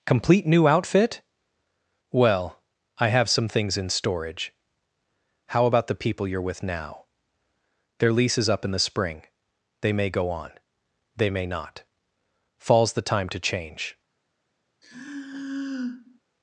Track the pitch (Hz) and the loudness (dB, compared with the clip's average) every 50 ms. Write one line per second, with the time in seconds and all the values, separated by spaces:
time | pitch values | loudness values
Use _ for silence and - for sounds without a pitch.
0 | _ - 135 117 - - 175 208 180 156 165 170 160 143 147 175 185 - - 190 | _ 2 0 2 6 6 4 4 6 4 4 6 6 6 4 4 0 2 2 2
1 | 220 233 - - _ _ _ _ _ _ _ _ _ _ _ _ _ _ _ _ | 2 2 -2 -12 _ _ _ _ _ _ _ _ _ _ _ _ _ _ _ _
2 | _ _ - 123 123 113 101 92 90 82 - _ _ _ _ _ _ _ _ - | _ _ 2 4 4 4 4 2 -2 -8 -12 _ _ _ _ _ _ _ _ 0
3 | 120 110 110 127 117 - - - 113 110 - 113 104 98 92 101 95 92 - - | 0 2 4 2 2 2 2 0 0 0 0 -2 -2 0 -2 -4 -4 -4 -4 -4
4 | - 113 92 85 80 82 80 - - - _ _ _ _ _ _ _ _ _ _ | -2 -2 -4 -2 -6 -8 -8 -10 -10 -12 _ _ _ _ _ _ _ _ _ _
5 | _ _ _ _ _ _ _ _ _ - - 120 123 120 120 117 - - 107 - | _ _ _ _ _ _ _ _ _ -2 2 2 4 6 4 2 2 2 -4 -2
6 | - 117 104 - 101 95 92 92 90 92 87 - - 92 87 82 78 76 76 - | -2 -4 -2 -2 -4 -4 -2 -4 -4 -4 -6 -6 -6 -6 -4 -6 -8 -10 -14 -16
7 | - _ _ _ _ _ _ _ _ _ _ _ _ _ _ _ _ _ _ _ | -20 _ _ _ _ _ _ _ _ _ _ _ _ _ _ _ _ _ _ _
8 | 120 117 113 117 123 120 - 135 107 110 101 - - 98 95 92 - - _ 110 | 2 4 4 4 2 2 0 0 0 0 0 0 -2 -4 -2 -2 -4 -2 _ -4
9 | 98 85 78 76 - _ _ _ _ _ _ _ _ _ _ _ - 107 104 101 | -4 -4 -6 -10 -18 _ _ _ _ _ _ _ _ _ _ _ -2 0 2 2
10 | 101 98 92 98 90 90 85 80 76 69 - - _ _ _ _ _ _ _ _ | 0 0 0 -2 -2 -2 -4 -8 -10 -14 -18 -20 _ _ _ _ _ _ _ _
11 | _ _ _ 117 110 101 98 95 92 90 90 82 76 - _ - _ _ _ _ | _ _ _ -2 -2 0 0 -2 -4 -4 -6 -8 -8 -10 _ -20 _ _ _ _
12 | _ _ _ _ _ _ _ _ _ _ _ _ - - 123 113 117 110 - - | _ _ _ _ _ _ _ _ _ _ _ _ 2 4 4 6 6 2 0 -4
13 | - - 110 104 92 90 - 92 - - - 92 82 78 80 - - - - _ | -2 -2 -2 -2 -2 -4 -6 -4 -4 -4 -4 -4 -8 -10 -10 -10 -12 -12 -12 _
14 | _ _ _ _ _ _ _ _ _ _ _ _ _ _ _ _ _ - 247 247 | _ _ _ _ _ _ _ _ _ _ _ _ _ _ _ _ _ -20 -20 -18
15 | 262 285 285 285 277 269 269 277 277 269 269 277 277 269 269 262 254 247 254 254 | -16 -14 -14 -14 -14 -12 -12 -12 -10 -10 -8 -8 -8 -8 -8 -6 -6 -8 -8 -12
16 | - - _ _ _ _ _ _ | -18 -20 _ _ _ _ _ _